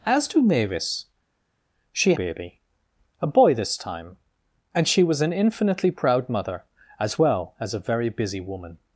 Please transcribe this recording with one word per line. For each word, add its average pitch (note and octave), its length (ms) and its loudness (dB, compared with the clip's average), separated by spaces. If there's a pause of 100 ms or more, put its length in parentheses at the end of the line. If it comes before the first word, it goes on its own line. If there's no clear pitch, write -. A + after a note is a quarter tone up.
As D4 240 0
to D#4+ 120 2
Mavis, A2+ 640 0 (880)
she - 200 2
baby F2 480 -6 (600)
a - 60 -2
boy G3 260 6
this A2 240 -2
time E2+ 400 -12 (560)
and E3+ 140 0
she - 160 4
was D#3+ 180 2
an D#3 120 0
infinitely G3 580 0
proud B2+ 400 0
mother F#2+ 340 -4 (360)
as G#2+ 180 -2
well A#2+ 420 0
as G#2 140 -6
a A2 60 -4
very A#2 320 -2
busy G2 300 -4
woman. F2+ 360 -12 (180)